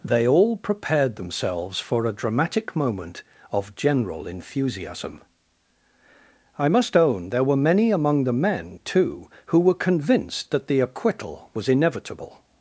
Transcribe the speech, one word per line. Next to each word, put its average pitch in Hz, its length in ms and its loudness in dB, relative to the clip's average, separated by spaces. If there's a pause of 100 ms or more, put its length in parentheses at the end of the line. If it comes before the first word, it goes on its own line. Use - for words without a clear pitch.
They 117 240 2
all 190 300 4
prepared 147 600 -2
themselves 90 640 -4
for 117 240 -2
a 113 80 0
dramatic 131 640 -2
moment 95 460 -4 (280)
of 101 240 -4
general 107 520 0
enthusiasm. 87 960 -6 (1300)
I 147 120 2
must 220 280 2
own 104 340 2
there 127 140 0
were 139 120 2
many 185 340 4
among 147 340 2
the 123 80 0
men, 120 520 -2
too, - 440 -2 (180)
who 165 120 2
were 180 160 4
convinced - 760 0
that 139 160 -2
the 139 120 2
acquittal 127 760 -4
was 110 160 -4
inevitable. 139 720 0 (200)